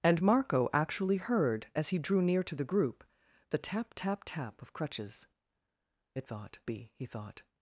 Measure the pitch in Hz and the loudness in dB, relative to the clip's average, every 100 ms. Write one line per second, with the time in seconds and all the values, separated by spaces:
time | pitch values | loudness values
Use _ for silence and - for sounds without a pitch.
0 | 165 170 190 247 262 135 123 151 160 - | 6 6 6 4 4 2 2 0 0 -2
1 | 190 196 208 233 135 110 - - 156 185 | 0 0 2 2 4 2 -2 -4 -2 -2
2 | 143 196 180 185 185 147 135 190 139 - | 2 2 4 2 0 -4 0 2 0 -2
3 | - _ _ _ _ - - 202 233 - | -20 _ _ _ _ -4 -2 -4 -4 -4
4 | 190 202 - 160 117 - - - 156 - | -4 -4 -6 -6 -6 -8 -16 -6 -6 -6
5 | 104 - - _ _ _ _ _ _ _ | -10 -12 -20 _ _ _ _ _ _ _
6 | _ 135 - 107 101 - - 110 110 _ | _ -10 -8 -10 -10 -10 -6 -6 -8 _
7 | 123 110 104 - _ _ | -8 -8 -10 -14 _ _